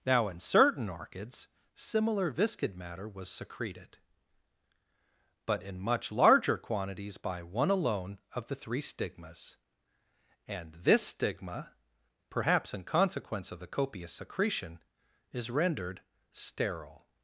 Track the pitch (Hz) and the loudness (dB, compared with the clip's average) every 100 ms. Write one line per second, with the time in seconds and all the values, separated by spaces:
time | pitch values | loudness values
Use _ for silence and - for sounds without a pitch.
0 | - 127 107 87 - 208 285 185 107 85 | 4 4 2 -4 4 8 8 4 -4 -4
1 | - 95 113 - - _ _ - - 220 | -8 -8 -8 -8 -12 _ _ -12 -2 2
2 | 220 208 175 120 220 - 120 92 87 87 | 2 2 0 2 0 2 -2 -2 -8 -6
3 | 107 95 92 - 107 - 113 87 - - | -8 -6 -6 -6 -8 -4 -4 -6 -14 -20
4 | _ _ _ _ _ _ _ _ _ _ | _ _ _ _ _ _ _ _ _ _
5 | _ _ _ _ - 101 95 92 101 120 | _ _ _ _ -2 -2 -2 -4 0 0
6 | - 110 165 269 - 104 - 107 98 95 | 0 6 8 8 4 -2 0 -2 -2 -4
7 | 101 - 98 90 85 98 156 196 139 104 | -8 -6 -4 -4 -4 0 2 4 2 0
8 | 92 101 _ 123 - 139 - 127 - - | -4 -10 _ -8 -6 -8 -4 -4 -4 -4
9 | 95 87 85 85 - - _ _ _ _ | -4 -4 -14 -12 -14 -14 _ _ _ _
10 | _ _ _ _ - 98 82 80 101 147 | _ _ _ _ -8 -8 -8 0 6 6
11 | - - 110 95 92 90 - _ _ _ | 4 0 0 0 -6 -6 -10 _ _ _
12 | _ _ _ 123 117 175 - 101 90 160 | _ _ _ -2 2 2 0 -8 0 2
13 | 185 135 - 104 87 82 87 - 139 92 | 2 0 -6 -6 -6 -8 -6 -2 -2 -4
14 | 85 - - - 208 - 85 85 _ _ | -8 -8 -6 0 0 0 -6 -12 _ _
15 | _ _ _ 127 113 127 175 123 90 92 | _ _ _ -6 -2 0 0 0 -4 -6
16 | _ _ _ - - - 110 85 76 76 | _ _ _ -10 -10 -2 -2 -2 -10 -18
17 | _ _ | _ _